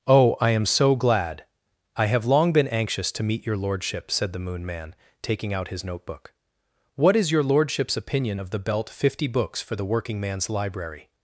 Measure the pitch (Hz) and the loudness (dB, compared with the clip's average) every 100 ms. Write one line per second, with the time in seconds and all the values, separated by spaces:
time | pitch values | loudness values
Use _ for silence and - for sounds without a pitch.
0 | - 135 120 - 117 110 104 - 139 131 | 8 8 8 4 2 2 2 2 2 4
1 | 123 107 85 78 - _ _ _ _ - | 2 2 0 -8 -16 _ _ _ _ -2
2 | 107 120 113 143 170 156 135 113 110 - | 0 2 2 2 4 2 2 -2 -2 -4
3 | - - 107 113 - 104 98 95 - 90 | -6 -4 -2 -2 -2 -2 -2 -4 -4 -8
4 | - - 104 90 90 90 87 85 80 - | -4 -4 -2 -4 -6 -6 -6 -8 -10 -16
5 | _ _ - 107 107 98 92 92 92 90 | _ _ -6 -4 -2 -4 -4 -8 -8 -8
6 | - 76 - _ _ _ _ _ _ - | -10 -14 -16 _ _ _ _ _ _ 2
7 | 165 214 170 160 139 143 151 - 127 - | 4 4 2 2 2 2 2 -2 -2 -4
8 | - 139 123 98 95 104 95 107 - - | -2 -2 -2 -4 -4 -4 -2 -4 -4 0
9 | 139 - 143 120 107 - - 104 98 113 | 0 0 -2 -2 -2 -6 -8 -6 -2 -2
10 | - 104 101 98 - 107 101 95 82 76 | -2 -4 -4 -4 -4 -2 -4 -6 -10 -12
11 | - _ | -20 _